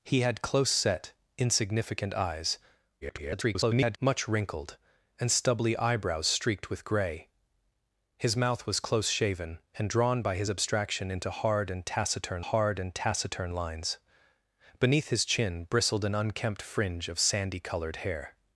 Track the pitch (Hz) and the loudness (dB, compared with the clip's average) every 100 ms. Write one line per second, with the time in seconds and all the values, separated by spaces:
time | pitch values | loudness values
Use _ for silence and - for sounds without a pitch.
0 | - 131 123 110 - 139 135 - 107 90 | 2 2 2 0 0 2 4 2 2 0
1 | - _ _ - 123 - 104 110 - - | -4 _ _ -2 2 2 2 0 -2 -4
2 | 98 101 92 80 82 - _ _ _ _ | -2 0 -2 -2 -4 -6 _ _ _ _
3 | 69 - - 98 117 92 117 117 120 110 | -12 -8 -6 -2 0 2 2 4 2 2
4 | 131 131 - 107 101 78 73 - _ _ | 0 0 0 -2 -2 -6 -10 -16 _ _
5 | _ - 123 - - 117 117 113 117 120 | _ -4 0 2 2 2 2 2 0 2
6 | 98 80 - - 120 98 - 95 - 107 | 0 0 0 0 0 0 -4 -8 0 0
7 | 92 80 - _ _ _ _ _ _ _ | 0 -4 -12 _ _ _ _ _ _ _
8 | _ _ 123 110 123 120 - 98 - 113 | _ _ 0 2 2 0 -2 -4 2 2
9 | 104 - 107 90 82 80 _ - 104 113 | 2 2 2 0 -4 -8 _ -4 0 4
10 | 120 123 104 95 104 95 - 107 104 - | 4 2 0 0 0 0 2 2 0 -2
11 | 95 92 95 - 113 104 98 92 - - | -2 -2 -4 0 2 2 0 -4 -2 -2
12 | 104 - - 90 87 113 107 98 92 - | 0 -2 -4 -6 0 2 2 0 -4 -2
13 | 113 104 95 - 90 87 85 82 90 - | -2 0 -4 -4 -4 -4 -4 -4 -6 -8
14 | _ _ _ _ _ _ - - 127 151 | _ _ _ _ _ _ -20 0 4 4
15 | - 113 - - 107 85 85 120 - 107 | 2 -2 0 0 0 -2 0 2 2 2
16 | 101 104 107 - 117 101 - - 98 87 | 0 0 0 -2 -4 -4 -4 -2 0 -2
17 | 82 85 - 107 98 92 - 87 80 - | -6 0 0 2 -2 -4 -4 -4 -2 -4
18 | 101 78 69 _ _ | -4 -4 -8 _ _